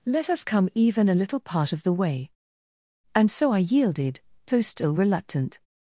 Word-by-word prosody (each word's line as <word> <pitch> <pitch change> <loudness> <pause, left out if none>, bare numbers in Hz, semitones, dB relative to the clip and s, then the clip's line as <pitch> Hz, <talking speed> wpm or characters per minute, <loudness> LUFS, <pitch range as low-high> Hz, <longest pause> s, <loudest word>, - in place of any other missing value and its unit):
Let 310 +7 -1
us 345 -3 +1
come 200 -3 +1
even 230 -3 +3
a - - +3
little 195 +9 -1
part 155 - -3
of 165 -2 -5
the 180 - +2
way.' 160 -7 -2 0.8
And 215 0 +5
so 285 +6 +2
I 200 - +2
yielded, 175 - 0 0.2
though 245 -2 +2
still 160 -8 -1
reluctant. 175 -7 -1
195 Hz, 175 wpm, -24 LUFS, 165-230 Hz, 0.8 s, And